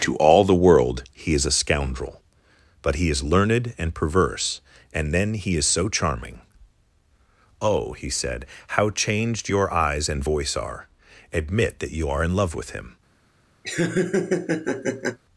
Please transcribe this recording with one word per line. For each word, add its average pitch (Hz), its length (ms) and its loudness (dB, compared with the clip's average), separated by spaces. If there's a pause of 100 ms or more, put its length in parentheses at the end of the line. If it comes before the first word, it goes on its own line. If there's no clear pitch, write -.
To - 140 0
all 82 300 8
the 95 100 6
world 69 480 6 (100)
he - 220 -2
is 71 100 0
a 71 60 0
scoundrel, 67 680 -4 (600)
but 67 140 -2
he 78 160 0
is 69 120 -2
learned 110 540 0
and 82 160 -4
perverse, 80 640 -2 (320)
and 78 220 -4
then 104 220 0
he 95 200 -2
is 73 120 0
so 92 220 0
charming." 69 520 -4 (1200)
"Oh," 71 320 0
he - 160 -12
said, 62 380 -6 (220)
"how 104 200 2
changed 110 580 -4
your 98 240 0
eyes 76 380 0
and 71 140 -4
voice 73 340 -2
are! 62 320 -8 (460)
Admit 87 460 -2
that - 120 -8
you 78 160 -4
are 71 160 -2
in 87 100 0
love 92 200 0
with - 160 -8
him." - 260 -14 (2500)